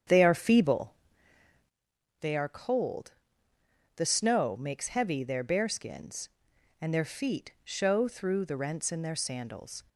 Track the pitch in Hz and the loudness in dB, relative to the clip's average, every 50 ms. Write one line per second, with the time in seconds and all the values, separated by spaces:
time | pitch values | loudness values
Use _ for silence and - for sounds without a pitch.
0 | _ - 180 185 180 175 170 - - - 226 233 185 139 123 85 - - _ _ | _ 6 8 8 8 8 6 4 4 6 6 6 6 4 2 0 -2 -10 _ _
1 | _ _ _ _ _ _ _ _ _ _ _ _ _ _ _ _ _ _ _ _ | _ _ _ _ _ _ _ _ _ _ _ _ _ _ _ _ _ _ _ _
2 | _ _ _ _ - 156 151 147 143 147 - - - - 254 254 185 117 - - | _ _ _ _ -4 -4 -2 -2 -4 -4 -8 -10 -4 -2 0 0 0 -2 -4 -8
3 | - - _ _ _ _ _ _ _ _ _ _ _ _ _ _ _ _ _ - | -10 -14 _ _ _ _ _ _ _ _ _ _ _ _ _ _ _ _ _ -4
4 | 165 - - - 214 226 240 214 147 117 98 113 135 143 139 - - - - 247 | -2 0 0 2 2 4 4 4 2 0 -2 -4 -6 -8 -6 -8 -10 -4 -2 -2
5 | 247 185 156 135 127 123 135 127 123 117 175 196 220 220 - - - - 69 - | 0 0 -2 -4 -2 -4 -4 -4 -2 0 0 0 0 -2 -4 -6 -8 -12 -12 -12
6 | - - - - - - _ _ _ _ _ _ _ _ _ _ 160 160 160 160 | -14 -12 -12 -12 -14 -14 _ _ _ _ _ _ _ _ _ _ -4 -2 -2 -2
7 | 156 - - - 269 269 190 - _ - _ _ _ - - - 196 190 196 214 | -2 -4 -6 -6 -4 -4 -4 -4 _ -14 _ _ _ -12 -6 0 2 2 2 2
8 | 247 240 - - - 185 190 196 190 - 147 131 139 143 160 160 - - 170 165 | 2 0 -2 -4 -2 -2 0 0 -2 -4 -4 -4 -4 -4 -4 -4 -4 -4 -4 -4
9 | 160 160 160 - - - 127 127 120 113 107 90 - - - - - _ _ | -4 -4 -4 -4 -4 -6 -6 -6 -8 -8 -10 -12 -12 -14 -14 -16 -16 _ _